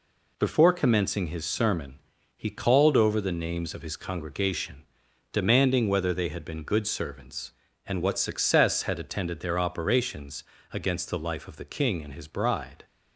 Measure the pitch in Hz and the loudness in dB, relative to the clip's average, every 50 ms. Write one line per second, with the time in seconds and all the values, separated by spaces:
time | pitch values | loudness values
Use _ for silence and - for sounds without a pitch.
0 | _ _ _ _ _ _ _ _ 110 98 - - 156 175 170 - - 127 113 107 | _ _ _ _ _ _ _ _ -2 2 6 6 6 6 6 4 2 4 4 4
1 | 101 - - 107 92 78 87 82 78 - - - 123 110 98 82 69 67 65 - | 2 2 0 -2 -2 -2 -4 -4 -4 -6 -2 2 2 2 2 0 -4 -8 -14 -18
2 | _ _ _ _ _ _ _ _ - 107 - - - 120 127 139 147 156 139 120 | _ _ _ _ _ _ _ _ -8 -8 -6 0 2 4 6 6 6 6 6 6
3 | 110 107 104 107 92 95 87 85 82 85 85 85 82 82 - 82 78 78 - - | 4 4 2 2 0 0 -2 -2 -2 -2 -2 -2 -4 -4 -6 -8 -8 -8 -8 -8
4 | - - 92 87 73 78 69 - 98 98 87 - - - 73 71 - _ _ _ | -6 -6 -6 -6 -6 -8 -4 -2 -2 -2 0 -4 -8 -10 -12 -18 -18 _ _ _
5 | _ _ _ _ _ _ - 107 92 98 117 131 139 131 127 127 117 101 98 98 | _ _ _ _ _ _ -2 0 4 4 6 6 6 4 4 2 2 2 2 2
6 | 90 92 87 87 87 80 80 87 73 78 80 80 80 - 101 113 107 - - - | 2 0 0 0 -2 -2 -2 -6 -6 -6 -8 -8 -4 0 0 0 0 -2 -4 -4
7 | - 73 71 69 65 64 - - - - _ _ _ _ _ _ _ - 98 90 | -4 -6 -6 -12 -16 -14 -12 -12 -12 -12 _ _ _ _ _ _ _ -4 -4 0
8 | 82 98 98 - - - - - - - - 156 127 101 - - - - 92 82 | 0 0 0 -2 -4 -4 -4 -4 -2 2 4 4 4 4 2 -2 -2 -4 -4 -4
9 | 85 - - 104 92 85 85 80 90 87 85 90 90 87 - - 80 92 117 127 | -6 -6 -4 -4 -2 -4 -4 -4 -4 -2 0 0 0 -2 -2 -2 0 2 0 0
10 | 120 - - 76 71 69 - - - _ _ - _ _ - 104 - 95 90 87 | 0 -2 -8 -10 -12 -12 -14 -14 -16 _ _ -20 _ _ -8 -4 -2 -2 -2 -2
11 | - - 104 80 78 85 82 80 - - 76 - 82 - - - 143 127 95 82 | -4 -4 -4 -4 -2 -4 -6 -6 -8 -12 -12 -12 -14 -12 -4 -2 -2 0 0 -2
12 | 76 71 69 80 76 78 - 101 107 123 110 78 65 65 67 _ - _ _ _ | -6 -8 -10 -12 -12 -10 -6 -2 0 0 0 -2 -6 -10 -16 _ -20 _ _ _
13 | _ _ _ | _ _ _